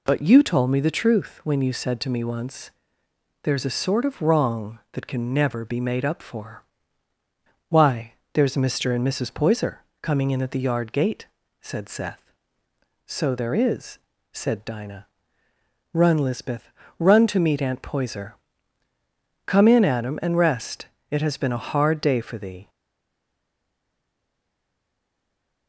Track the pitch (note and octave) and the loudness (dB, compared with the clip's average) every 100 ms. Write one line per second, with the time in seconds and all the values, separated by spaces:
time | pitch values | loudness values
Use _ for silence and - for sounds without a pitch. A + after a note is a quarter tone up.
0 | - C#3+ D3+ C4 C#4+ D#3 B2+ C#3 D3+ - | 0 0 6 6 8 2 2 2 0 0
1 | A3+ A3+ - - D#3 C#3 C3 B2 B2+ A#2+ | 2 2 0 -10 -2 0 0 -2 -4 -4
2 | C3+ B2 A#2 A#2 B2 - - _ _ _ | -4 -4 -4 -6 -8 -10 -20 _ _ _
3 | _ _ _ _ - C#3 C3 - - G#3+ | _ _ _ _ -4 -2 -2 -4 0 0
4 | C#4 - D#3 D#3+ B2+ A2+ G#2+ A2+ _ - | 0 -2 2 2 2 -2 -8 -12 _ -12
5 | - B2 A#2+ C#3 D3 A#2 A2+ A#2+ B2 B2+ | -6 -6 -2 0 0 -2 -6 -4 -2 -2
6 | C#3 F3 - A2+ G#2+ A2+ _ _ _ _ | -4 -6 -10 -12 -12 -18 _ _ _ _
7 | _ _ _ _ _ _ _ D#3+ D3 A#2+ | _ _ _ _ _ _ _ 4 4 2
8 | A2+ _ _ - C#3 C#3 C3 - B2+ B2 | -10 _ _ 0 2 2 -2 -2 -2 0
9 | B2+ C3 B2 - D3+ A#3 A#2+ - _ _ | -2 -4 -8 -2 0 0 -2 -8 _ _
10 | - C#3+ C3+ C3 C3 C#3 B2+ A#2+ A#2 C#3 | -4 -2 0 -2 -4 -4 -2 -2 -2 -2
11 | F#3+ - - _ _ _ - A2+ G2+ - | -2 -2 -16 _ _ _ -10 -10 -10 -10
12 | - - _ _ _ _ _ _ _ _ | -10 -10 _ _ _ _ _ _ _ _
13 | _ - C#3+ B2+ A#2 D#3 B3 C#3 - - | _ -4 -2 -2 -2 0 0 -2 -8 -20
14 | _ _ _ - - G#2+ A2+ G#2+ G#2 G2 | _ _ _ -8 -4 -4 -6 -10 -10 -14
15 | - _ _ _ _ _ _ _ _ E3 | -18 _ _ _ _ _ _ _ _ 2
16 | F3 D#3+ C3+ B2 - A#2+ _ _ - _ | 4 4 0 -4 -6 -8 _ _ -20 _
17 | E3+ G#3+ A3+ G3 E3 C#3+ C3+ B2+ - C#3 | 6 6 6 2 2 0 -2 -4 -6 -4
18 | B2+ G#2+ G2+ - _ _ _ _ _ _ | -4 -6 -12 -14 _ _ _ _ _ _
19 | _ _ _ _ - F#3+ G#3+ A#3+ F3 B2 | _ _ _ _ 0 4 6 6 4 0
20 | A#2 D3+ F3 E3+ E3+ A#2+ - - - _ | -2 -4 -2 2 2 0 -6 -14 -16 _
21 | _ D3 D3+ - C3+ A#2+ - D3 D3+ D#3 | _ -2 -2 -2 -4 -4 -2 0 2 2
22 | D3 B2+ - G#2+ G2 F#2 G2+ _ _ _ | 0 0 -2 -10 -10 -12 -18 _ _ _
23 | _ _ _ _ _ _ _ _ _ _ | _ _ _ _ _ _ _ _ _ _
24 | _ _ _ _ _ _ _ _ _ _ | _ _ _ _ _ _ _ _ _ _
25 | _ _ _ _ _ _ | _ _ _ _ _ _